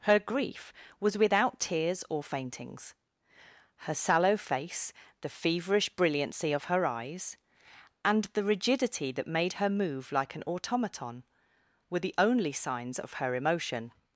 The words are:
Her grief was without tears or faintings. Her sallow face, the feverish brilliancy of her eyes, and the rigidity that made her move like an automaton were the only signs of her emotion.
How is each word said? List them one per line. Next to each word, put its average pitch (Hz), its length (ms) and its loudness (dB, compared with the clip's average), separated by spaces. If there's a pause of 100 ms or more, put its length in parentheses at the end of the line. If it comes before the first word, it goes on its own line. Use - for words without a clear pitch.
Her 208 160 6
grief - 560 -2 (260)
was 202 180 2
without 208 420 4
tears 170 500 -2
or 151 140 -2
faintings. 127 720 -8 (880)
Her 160 80 -2
sallow 180 420 4
face, - 580 -6 (280)
the 147 80 -6
feverish 175 600 0
brilliancy 151 640 0
of 143 120 -2
her 180 220 2
eyes, 127 500 -6 (640)
and 208 300 4
the 208 100 0
rigidity 208 680 0
that 131 160 -4
made 165 260 0
her 202 160 0
move 175 420 -2
like 135 240 0
an 156 80 -8
automaton 175 800 -4 (680)
were 175 80 0
the 185 180 -4
only 208 340 4
signs 127 460 -6
of - 160 -8
her 127 220 -2
emotion. 131 560 -2 (240)